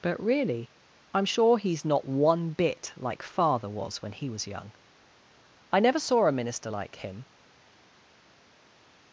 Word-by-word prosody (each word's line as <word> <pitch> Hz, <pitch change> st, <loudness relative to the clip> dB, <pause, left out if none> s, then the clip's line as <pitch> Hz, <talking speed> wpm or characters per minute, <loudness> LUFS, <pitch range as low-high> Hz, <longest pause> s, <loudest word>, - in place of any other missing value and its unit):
But, 175 Hz, -1 st, -2 dB
really, 220 Hz, -, 0 dB, 0.4 s
I'm 195 Hz, +1 st, +2 dB
sure 230 Hz, +4 st, +5 dB
he's 175 Hz, -7 st, -3 dB
not 145 Hz, -3 st, +1 dB
one 160 Hz, +5 st, +3 dB
bit 165 Hz, +2 st, -2 dB
like -, -, -6 dB
father 100 Hz, -, 0 dB
was 100 Hz, -1 st, -7 dB
when 105 Hz, -, -9 dB
he 140 Hz, +6 st, -7 dB
was 105 Hz, -3 st, -6 dB
young. 100 Hz, +1 st, -11 dB, 1.0 s
I 190 Hz, -, +7 dB
never 250 Hz, +9 st, +5 dB
saw 250 Hz, -7 st, +3 dB
a -, -, +5 dB
minister 120 Hz, -3 st, -4 dB
like 105 Hz, -3 st, -8 dB
him. 100 Hz, +5 st, -12 dB
150 Hz, 145 wpm, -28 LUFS, -, 1.0 s, I